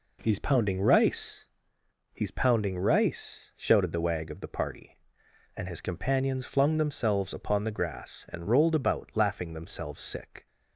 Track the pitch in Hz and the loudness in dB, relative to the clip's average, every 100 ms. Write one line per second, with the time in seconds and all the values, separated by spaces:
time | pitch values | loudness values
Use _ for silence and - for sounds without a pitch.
0 | _ _ 113 101 - 131 101 92 104 180 | _ _ -2 0 2 2 2 2 4 4
1 | 226 - - - - _ _ _ _ _ | 4 0 -8 -12 -18 _ _ _ _ _
2 | _ - 104 - 131 117 101 90 98 165 | _ -6 -4 0 2 2 0 0 2 2
3 | 208 - - - - _ - 110 90 85 | 2 -2 -10 -12 -16 _ 4 4 6 0
4 | 85 80 78 82 - - 71 65 - _ | 0 0 -4 -8 -6 -4 -4 -6 -18 _
5 | _ _ _ _ _ - 90 85 - 87 | _ _ _ _ _ -8 -6 -4 -4 -4
6 | 143 135 135 131 127 135 143 156 151 - | 0 0 0 -2 -2 2 2 2 0 0
7 | 113 101 95 - - 104 107 104 85 65 | 2 2 0 -6 0 0 0 -2 -2 -4
8 | - - - 85 85 123 165 156 117 78 | -10 -12 -8 -6 2 4 4 2 2 0
9 | - 107 104 - 85 80 85 - 76 73 | -2 0 0 0 -6 -6 -6 -6 -6 -4
10 | - - - - _ _ _ | -4 -6 -10 -20 _ _ _